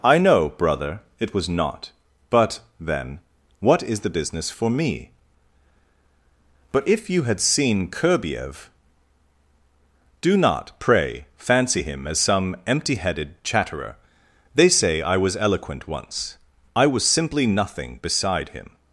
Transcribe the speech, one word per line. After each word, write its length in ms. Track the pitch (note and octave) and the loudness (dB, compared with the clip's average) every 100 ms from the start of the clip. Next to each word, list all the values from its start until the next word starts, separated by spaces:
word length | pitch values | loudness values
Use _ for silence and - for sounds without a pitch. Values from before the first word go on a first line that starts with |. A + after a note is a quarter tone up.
'I 140 | B2 D#3+ | 6 6
know, 320 | F#3 A#2 D2+ | 6 4 2
brother, 520 | - E2+ C#2 C#2+ F#2 _ _ | 0 0 2 -4 -8 _ _
it 140 | A2+ | -4
was 140 | G2+ F2 | -2 -2
not; 440 | E2+ D2 - - _ _ _ _ | -2 -2 -6 -18 _ _ _ _
but, 300 | A#2+ A2 - _ _ | 2 4 -2 _ _
then, 400 | D#2+ D2 B1+ D#2+ _ _ _ _ | -4 -4 -4 -14 _ _ _ _
what 240 | G#2 E3+ | 2 2
is 160 | - G#2+ | 0 -4
the 100 | G2 | -2
business 400 | E2+ D2+ E2 - | -4 -4 -6 -8
for 200 | - A2+ | -4 -2
me? 420 | B2 D#3+ F2 - _ _ _ _ _ _ _ _ _ _ _ _ _ _ _ _ | 0 -2 -6 -10 _ _ _ _ _ _ _ _ _ _ _ _ _ _ _ _
But 160 | G3+ - | -2 2
if 220 | A3 - | 0 2
you 140 | F3+ | 0
had 160 | A#2+ G2+ | 0 0
seen 500 | - - C3+ G2+ F2 | 0 2 2 0 -2
Kurbyev! 800 | - E3 E3+ F2+ A#1+ C2+ - - _ _ _ _ _ _ _ _ _ _ _ _ _ _ _ | -2 0 2 -2 -6 -8 -12 -20 _ _ _ _ _ _ _ _ _ _ _ _ _ _ _
Do 160 | E3 G3 | 2 4
not, 340 | C#3+ D2 - _ | 4 2 -6 _
pray, 460 | - A2 C2+ A#1+ - _ | 0 0 -2 -8 -16 _
fancy 460 | - B2 B2+ F#2+ | 0 0 2 -2
him 260 | D2+ C2+ C#2 | -4 -8 -6
as 140 | E2 | -2
some 340 | - G2 F#2 F2+ - | 0 0 -2 -6 -4
empty 300 | C#3 - A#2+ | -2 -2 -2
headed 460 | F2+ D#2 D2+ - | -4 -4 -8 -10
chatterer. 540 | - A2 F#2 D2+ A1 - _ _ _ _ _ | -2 -2 -2 -8 -12 -14 _ _ _ _ _
They 140 | - F3 | 4 4
say 340 | - F#2+ D#2+ | 4 2 0
I 140 | E2+ F#2+ | 0 2
was 200 | F#2+ G2 | 0 0
eloquent 520 | G#2 F2+ - C2+ - | 0 0 -4 -12 -8
once. 480 | D2 - - - - _ _ _ A2+ | -10 -8 -12 -12 -14 _ _ _ 2
I 100 | C#3+ | 4
was 180 | B2 | 4
simply 420 | - - D#3+ D3 A#2+ | 0 0 0 0 2
nothing 520 | G2+ F#2+ - B1+ A#1+ | 2 -2 -6 -12 -10
beside 480 | - - G2 F2 C#2 | -4 -2 -2 -2 -4
him. 200 | A#1 - _ _ | -12 -18 _ _